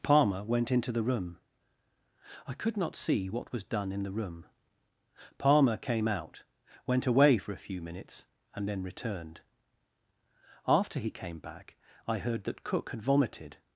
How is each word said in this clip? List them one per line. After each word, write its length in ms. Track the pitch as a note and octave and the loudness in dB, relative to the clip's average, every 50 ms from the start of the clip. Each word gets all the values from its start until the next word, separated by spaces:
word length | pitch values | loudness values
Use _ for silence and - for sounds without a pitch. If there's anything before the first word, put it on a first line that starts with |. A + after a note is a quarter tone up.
| - | 4
Palmer 400 | - D3 D3+ C3+ G#2 F#2+ F#2+ G#2 | 6 6 6 6 4 0 -2 -2
went 280 | G#2 A#2+ A#2+ A#2 - | 0 0 0 2 2
into 200 | C3 B2 A#2 B2+ | 2 2 2 0
the 120 | A2+ A#2 A2 | -2 0 0
room. 340 | A#2 C3 A2 F#2 F2 E2+ _ _ _ _ _ _ _ _ _ _ _ _ _ _ _ _ _ _ - - - - | 0 0 -2 -2 -6 -8 _ _ _ _ _ _ _ _ _ _ _ _ _ _ _ _ _ _ -20 -20 -14 -10
I 60 | - B2+ | -10 -8
could 240 | - - A3+ - | -2 -4 -2 0
not 180 | G#3+ F3+ - - | 0 -2 -2 -4
see 340 | - - - D3 G#2 F#2 F#2 | -6 0 0 0 0 0 -2
what 220 | G2+ A#2 - - | -4 -6 -6 -4
was 120 | - A2+ G2 | -6 -8 -4
done 280 | _ - G#2 G2+ G2 | _ -2 -2 -2 -2
in 120 | F#2+ G2+ G2 | -2 -2 -4
the 80 | G2 | -2
room. 340 | F#2+ A2 G#2+ F2+ E2+ E2+ E2 _ _ _ _ _ _ _ _ _ _ _ _ _ _ - - - _ | -2 -4 -4 -4 -6 -10 -14 _ _ _ _ _ _ _ _ _ _ _ _ _ _ -20 -20 -20 _
Palmer 400 | _ - C3+ D3 D3+ C#3+ A#2+ A2 | _ 4 4 6 6 6 4 2
came 300 | G#2+ - - A#2 A2+ A2 | -2 -2 -2 0 2 2
out, 360 | A2+ G#2 F2 D#2 - - - - _ _ _ _ _ - - _ | 2 0 0 -4 -8 -16 -20 -20 _ _ _ _ _ -20 -10 _
went 180 | - B2+ B2+ - | 0 0 0 2
away 320 | B2+ A#2 B2 C#3+ D3 B2+ | 2 6 8 8 8 6
for 140 | G2 - - | 4 0 -6
a 60 | G2 | -10
few 240 | - - - F#2+ F2+ | -10 -8 -6 -6 -6
minutes, 440 | E2 E2+ F2 - - - - - - _ _ _ _ _ - | -6 -6 -8 -10 -10 -12 -16 -18 -20 _ _ _ _ _ -8
and 120 | - G2+ | -6 -4
then 160 | G#2 G#2 F#2+ F#2 | -2 -2 -4 -4
returned. 580 | F#2 - - - A#2 G2+ F2 E2 D#2+ D#2+ - _ _ _ _ _ _ _ _ _ _ _ _ _ _ _ _ _ _ _ _ _ - - - _ | -6 -8 -6 -6 -4 -4 -4 -6 -10 -14 -16 _ _ _ _ _ _ _ _ _ _ _ _ _ _ _ _ _ _ _ _ _ -20 -20 -8 _
After 320 | - C#3 F3 G3+ - - C#3 | 2 2 2 2 0 -6 -4
he 100 | G#2 G#2+ | -4 -4
came 300 | - - F#2+ F2 E2+ E2 | -6 -6 -8 -8 -8 -8
back, 360 | E2 E2 D#2+ F2 G2+ - _ _ _ _ - - _ | -10 -12 -12 -12 -18 -20 _ _ _ _ -20 -12 _
I 120 | - A2+ G#2 | -4 -4 -2
heard 240 | E2+ B2 A#2 A2 - | -2 -2 -4 -2 -4
that 180 | A#2+ - - _ | -6 -8 -6 _
Cook 260 | - - - - - | -4 -4 -4 -4 -6
had 100 | - A2+ | -10 -4
vomited. 560 | G#2 B2+ C#3 C#3+ C3 - - - D#2+ D2+ - _ _ _ _ | 0 2 4 4 2 2 -2 -12 -14 -16 -16 _ _ _ _